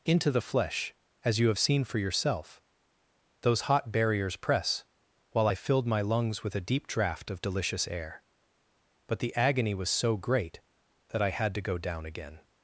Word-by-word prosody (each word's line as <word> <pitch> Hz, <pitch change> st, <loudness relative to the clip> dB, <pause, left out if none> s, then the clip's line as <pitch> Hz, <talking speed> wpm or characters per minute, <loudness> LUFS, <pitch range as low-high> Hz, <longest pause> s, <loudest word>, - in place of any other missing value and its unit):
Into 165 Hz, -2 st, +4 dB
the 125 Hz, -2 st, +2 dB
flesh, -, -, -1 dB, 0.3 s
as 115 Hz, -2 st, +3 dB
you 115 Hz, 0 st, +6 dB
have 105 Hz, -4 st, +1 dB
seen 140 Hz, +3 st, +4 dB
for 115 Hz, -1 st, -4 dB
yourself, 95 Hz, -3 st, -1 dB, 0.8 s
those 120 Hz, -2 st, +3 dB
hot 140 Hz, -5 st, +2 dB
barriers 105 Hz, -4 st, +1 dB
press, -, -, +1 dB, 0.5 s
while 110 Hz, -1 st, +3 dB
I 105 Hz, -2 st, +3 dB
filled 130 Hz, +5 st, +1 dB
my 110 Hz, -2 st, +2 dB
lungs 115 Hz, +1 st, 0 dB
with 105 Hz, -2 st, -5 dB
a 100 Hz, -, -1 dB
deep 130 Hz, +10 st, -2 dB
draught 100 Hz, -3 st, -2 dB
of 95 Hz, -, -7 dB
delicious 95 Hz, -1 st, -1 dB
air. 80 Hz, -2 st, -8 dB, 0.8 s
But -, -, -2 dB
the 120 Hz, -, -3 dB
agony 120 Hz, -3 st, +3 dB
was 95 Hz, -1 st, -2 dB
so 115 Hz, -2 st, +3 dB
great 100 Hz, -3 st, -1 dB, 0.5 s
that 110 Hz, -, -2 dB
I 100 Hz, -, +3 dB
had 105 Hz, 0 st, -1 dB
to 105 Hz, -, -2 dB
go 95 Hz, -2 st, -2 dB
down 85 Hz, -2 st, -6 dB
again. 80 Hz, -1 st, -11 dB
105 Hz, 180 wpm, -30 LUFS, 95-120 Hz, 0.8 s, you